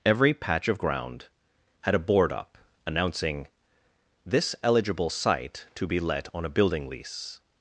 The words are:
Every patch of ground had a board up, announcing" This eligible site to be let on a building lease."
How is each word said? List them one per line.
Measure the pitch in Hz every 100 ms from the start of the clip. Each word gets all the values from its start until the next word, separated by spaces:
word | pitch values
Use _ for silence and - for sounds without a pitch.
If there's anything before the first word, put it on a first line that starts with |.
Every | 107 110 139
patch | 151 - 82 -
of | 98
ground | 80 67 62 62 - _ _ _ _ _
had | -
a | 95
board | 82 101 82
up, | 60 - _ _ _ -
announcing" | 78 90 - 80 73 69 _ _ _ _ _ _ _ -
This | 127 - -
eligible | 120 117 104 92 82
site | - 117 76 64 - -
to | - 90
be | 87
let | 82 71 -
on | 87
a | 80
building | 76 98 80 67
lease." | 64 - - - - _ _